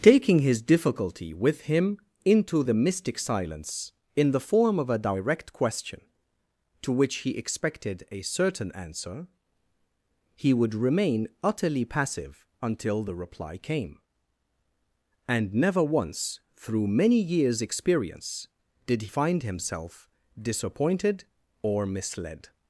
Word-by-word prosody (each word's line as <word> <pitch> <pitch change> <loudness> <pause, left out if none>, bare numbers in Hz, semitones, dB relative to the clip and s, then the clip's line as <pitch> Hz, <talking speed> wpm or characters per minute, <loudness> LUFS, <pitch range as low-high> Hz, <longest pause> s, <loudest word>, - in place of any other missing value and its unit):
Taking 220 - +9
his 125 -6 +3
difficulty 105 - +2
with 135 - +1
him 185 +6 +1 0.3
into 195 -6 +5
the 125 -3 +1
mystic 185 +12 +1
silence 80 -9 -4 0.2
in 145 -1 +5
the 135 -1 +2
form 215 - +4
of 145 -4 -1
a 115 -2 +1
direct 100 -3 -2
question, - - -3 0.8
to - - -4
which 135 +1 +2
he - - -3
expected 95 -3 -4
a 100 -1 -9
certain 175 - -1
answer, 95 - -10 1.1
he 135 -2 +3
would 115 -2 +2
remain 125 - +2 0.2
utterly 175 - +1
passive 135 - -4 0.2
until 110 -2 -2
the 95 -3 -6
reply 90 -1 -10
came, 150 - -5 1.3
and 110 -5 +1
never 180 - +4
once 155 0 -1 0.2
through 110 -2 -2
many 225 - +5
years' 155 - +2
experience 115 - -1 0.4
did 120 -3 0
find 150 - 0
himself 85 -4 -7 0.3
disappointed 180 - -1 0.4
or 105 -1 0
misled." 95 0 -7
125 Hz, 120 wpm, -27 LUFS, 105-170 Hz, 1.3 s, Taking